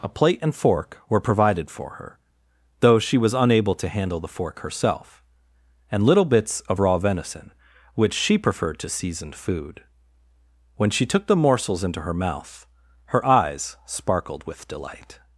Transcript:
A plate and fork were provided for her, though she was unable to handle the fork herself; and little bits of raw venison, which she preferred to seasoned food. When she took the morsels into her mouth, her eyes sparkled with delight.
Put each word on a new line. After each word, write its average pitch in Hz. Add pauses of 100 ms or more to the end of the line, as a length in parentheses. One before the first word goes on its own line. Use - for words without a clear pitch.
A 113
plate 170
and 156
fork - (100)
were 107
provided 101
for -
her, - (600)
though 120
she 123
was 113
unable 113
to -
handle 87
the 82
fork -
herself; - (720)
and 104
little 180
bits 120
of 95
raw 95
venison, 90 (440)
which 107
she -
preferred 87
to -
seasoned 82
food. 80 (920)
When 104
she 127
took 196
the 208
morsels 123
into 85
her 85
mouth, 85 (420)
her 123
eyes 92 (100)
sparkled -
with -
delight. - (180)